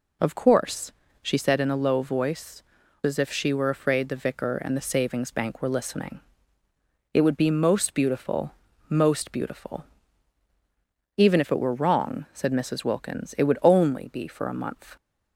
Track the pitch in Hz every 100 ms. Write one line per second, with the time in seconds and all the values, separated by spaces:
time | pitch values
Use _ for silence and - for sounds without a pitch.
0 | _ _ 160 - 254 226 - - - _
1 | _ _ - 139 - 139 139 135 135 131
2 | 135 131 127 165 - - _ _ _ _
3 | 143 143 139 - 147 139 135 135 - 131
4 | 135 131 127 - 123 123 - 131 - 139
5 | 127 123 127 - 113 - 131 131 - -
6 | - 143 _ _ _ _ _ _ _ _
7 | _ 156 156 151 156 156 160 202 - -
8 | 135 127 - - 151 _ _ _ _ 151
9 | 156 147 - 127 - - - - - _
10 | _ _ _ _ _ _ _ _ _ _
11 | _ - 202 175 143 - 127 123 156 151
12 | 69 - 156 - 135 131 - - 120 110
13 | - - - - 143 139 165 185 160 127
14 | - 123 - - 123 123 123 - - -
15 | _ _ _